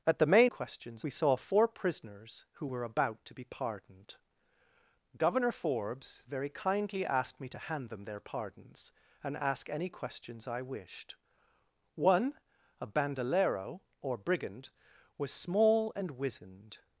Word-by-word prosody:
At 160 - +5
the 155 - +7
main 230 +10 +9
questions 120 - -5
we 150 - -2
saw 140 -2 +4
four 210 - +5
prisoners 115 - -5
who 150 - -6
were 125 -3 -3
about 110 -1 0
to - - -12
be 125 - -11
pardoned. 100 -5 -8 1.0
Governor 245 -2 +4
Forbes 130 - -4
very 140 0 -3
kindly 195 +4 -1
asked 130 +2 0
me 130 - -8
to - - -11
hand 145 -7 -5
them 105 -3 -10
their 105 -1 -8
pardons - - -8 0.3
and 140 +1 -3
ask 140 -2 -1
any 170 +5 -3
questions 120 -6 -9
I 120 +1 -3
wished. 130 -8 -10 0.8
One, 190 +10 +5 0.5
a - - -5
bandolero, 145 - +1 0.2
or 130 -3 -2
brigand, 130 - -3 0.5
was 140 -2 -3
small 220 +4 +4
and 185 -6 -3
wizened. 105 -6 -7
135 Hz, 140 wpm, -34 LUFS, 115-185 Hz, 1.0 s, main